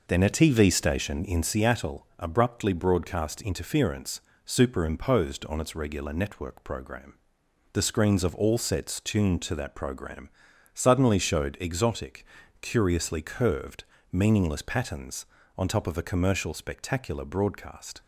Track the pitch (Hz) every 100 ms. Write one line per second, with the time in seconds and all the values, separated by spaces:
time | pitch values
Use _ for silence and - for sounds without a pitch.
0 | - 90 98 - 165 113 98 - 82 67
1 | - 73 98 87 82 107 110 120 80 71
2 | _ - 85 82 120 - 107 85 92 87
3 | - 90 78 - 104 90 90 156 107 67
4 | 67 - _ _ - - 123 98 80 80
5 | - 123 73 67 - 76 80 80 76 73
6 | 73 78 101 - 65 - - 67 65 64
7 | 69 _ _ _ _ _ _ 104 - -
8 | 104 98 87 - 107 117 - 82 - -
9 | - 110 101 87 - 78 71 - 71 67
10 | 67 - 67 _ - _ _ - 127 127
11 | 127 98 - 82 71 - 90 85 117 -
12 | 65 - - - - _ - 120 95 85
13 | - 82 - - 117 69 - - - _
14 | _ 90 104 110 87 73 - 127 120 71
15 | 65 - - _ _ - 92 107 98 82
16 | - 87 92 95 87 76 - - - 139
17 | - 73 69 90 101 - 71 - - -